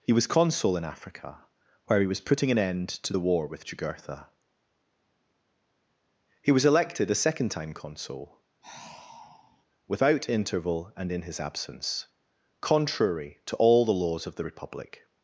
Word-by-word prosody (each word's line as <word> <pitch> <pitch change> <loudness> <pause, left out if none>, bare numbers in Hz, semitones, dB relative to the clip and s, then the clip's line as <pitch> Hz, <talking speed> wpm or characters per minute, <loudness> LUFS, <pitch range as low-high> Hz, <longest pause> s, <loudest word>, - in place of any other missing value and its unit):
He 120 - +3
was 115 0 +4
consul 165 - +3
in 85 - -5
Africa, 80 -2 -13 0.4
where 105 - +4
he 100 - +3
was 95 - -2
putting 140 -1 +1
an 125 - +4
end 90 -3 -1
to - - -5
the 95 - 0
war 85 -4 +1
with - - -13
Jugurtha. - - -9 2.1
He 145 - +4
was 130 +1 +4
elected 150 -6 +4
a 105 - +3
second 155 -9 +1
time 80 -1 -7
consul, 75 0 -12 1.5
without 140 +1 +2
interval 90 -4 -2
and 90 -1 -6
in 90 0 -4
his 80 -2 -8
absence, - - -5 0.5
contrary 150 - +1
to - - -5
all 120 +1 +7
the 110 - +2
laws 85 -2 -2
of - - -9
the - - -6
Republic. - - -12
100 Hz, 145 wpm, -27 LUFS, 85-135 Hz, 2.1 s, all